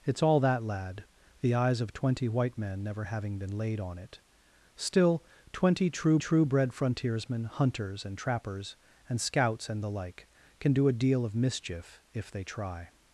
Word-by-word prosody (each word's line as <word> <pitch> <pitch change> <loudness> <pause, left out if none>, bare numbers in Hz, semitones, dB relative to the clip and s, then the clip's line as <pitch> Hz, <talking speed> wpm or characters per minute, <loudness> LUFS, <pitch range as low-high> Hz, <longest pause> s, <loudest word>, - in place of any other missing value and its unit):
"It's 135 0 -1
all 155 -1 +7
that, 130 -3 +3
lad, 100 -2 -7 0.4
the 125 -2 +3
eyes 125 0 +3
of 115 -4 -4
twenty 130 +1 0
white 120 +1 0
men 100 -2 -5
never 105 +1 -6
having 105 -1 -5
been 100 +1 -7
laid 110 0 -3
on 90 -3 -8
it; 90 - -17 0.6
still, 175 -4 +4 0.3
twenty 185 -1 +3
true 155 -1 +4
true 160 +1 +4
bred 135 -4 +2
frontiersmen 120 -3 -2
hunters 110 -5 -2
and 100 -1 -9
trappers, 100 -5 -5 0.3
and 120 -3 -2
scouts, 115 -5 +1
and 105 -1 -4
the 105 - -4
like, 90 -3 -9 0.3
can 145 - +3
do 140 +1 +4
a 135 - +5
deal 130 +1 +2
of 110 -1 -6
mischief 115 -8 -3
if 110 -4 -8
they 100 -2 -7
try. 90 -3 -9
115 Hz, 180 wpm, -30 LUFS, 100-130 Hz, 0.6 s, all